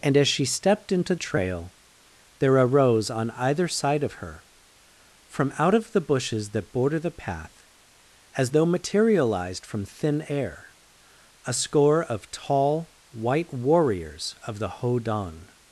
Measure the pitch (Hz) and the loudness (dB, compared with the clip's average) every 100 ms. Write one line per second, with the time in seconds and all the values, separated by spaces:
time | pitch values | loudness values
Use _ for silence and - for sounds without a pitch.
0 | 147 139 139 - 135 - 190 208 - 185 | 4 4 4 0 -2 0 2 2 0 -2
1 | 175 175 - 104 92 87 87 _ _ _ | 0 -4 -2 -2 -2 -4 -10 _ _ _
2 | _ _ _ _ 139 131 127 143 131 113 | _ _ _ _ 2 4 6 6 6 4
3 | 104 113 113 117 127 147 175 - 139 151 | 0 -4 -4 -2 -2 0 -2 -2 0 0
4 | 131 - 87 78 _ _ _ _ _ _ | -2 -6 -14 -14 _ _ _ _ _ _
5 | _ _ _ - 139 - 165 226 220 208 | _ _ _ -2 -2 2 2 2 2 -4
6 | 151 135 - 110 104 107 90 123 135 160 | 0 0 0 -6 -2 -4 -4 -2 0 0
7 | 165 - - 82 80 - _ _ _ _ | -6 -8 -10 -10 -12 -20 _ _ _ _
8 | _ _ _ - 127 147 165 175 - 202 | _ _ _ -4 2 2 2 0 0 2
9 | 226 196 120 95 90 92 - 107 98 - | 4 4 2 0 -4 -10 -8 -8 -8 -4
10 | 156 147 - 143 110 - - _ _ _ | -2 -2 -4 -4 -4 -8 -20 _ _ _
11 | _ - - _ - 123 - 151 143 156 | _ -20 -20 _ -6 -6 0 4 4 4
12 | 165 110 - - - 139 139 156 170 _ | 0 -6 -8 -16 -2 0 2 -2 -6 _
13 | _ 113 113 147 170 131 123 170 147 92 | _ -6 -2 -2 -2 -4 2 4 4 0
14 | 78 73 - - - 104 101 - 123 123 | -6 -10 -12 -10 -12 -8 -8 -4 -2 0
15 | 113 107 92 80 92 _ _ | 0 -4 -4 -10 -20 _ _